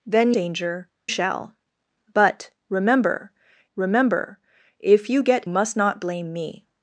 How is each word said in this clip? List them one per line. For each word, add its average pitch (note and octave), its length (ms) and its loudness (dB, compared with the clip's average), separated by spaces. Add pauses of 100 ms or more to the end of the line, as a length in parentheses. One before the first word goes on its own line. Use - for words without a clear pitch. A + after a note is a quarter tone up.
"Then A#3 260 2
danger F3 580 -4 (200)
shall; - 460 -4 (600)
but, - 360 2 (200)
remember G#3 640 0 (440)
remember, G3 640 0 (400)
if G#3 300 4
you C4 140 0
get B3 240 2
must F#3 300 -2
not G#3 240 0
blame F3 320 -6
me." E3 320 -10 (180)